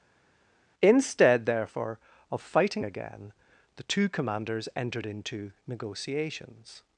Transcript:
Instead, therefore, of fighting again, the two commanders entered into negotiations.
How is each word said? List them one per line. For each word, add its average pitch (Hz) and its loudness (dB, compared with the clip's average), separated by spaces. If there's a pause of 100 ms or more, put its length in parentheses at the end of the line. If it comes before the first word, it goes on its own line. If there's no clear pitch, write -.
(840)
Instead, 175 6
therefore, 113 -4 (320)
of 127 -4
fighting 196 0
again, 107 -10 (440)
the - -14
two 202 0
commanders 110 -4
entered 120 -4
into 104 -8 (160)
negotiations. 120 -10 (160)